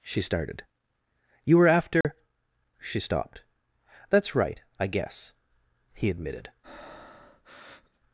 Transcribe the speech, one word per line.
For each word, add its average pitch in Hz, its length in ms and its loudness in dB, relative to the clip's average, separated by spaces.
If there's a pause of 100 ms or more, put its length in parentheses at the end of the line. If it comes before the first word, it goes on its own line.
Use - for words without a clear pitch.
She - 180 -2
started. - 420 -4 (800)
"You 165 140 6
were 175 80 6
after" 165 500 2 (640)
She - 200 -6
stopped. - 440 -4 (640)
"That's - 240 2
right, 98 260 0 (200)
I 98 80 0
guess," - 460 -6 (600)
he - 160 -2
admitted. 73 440 -6 (1600)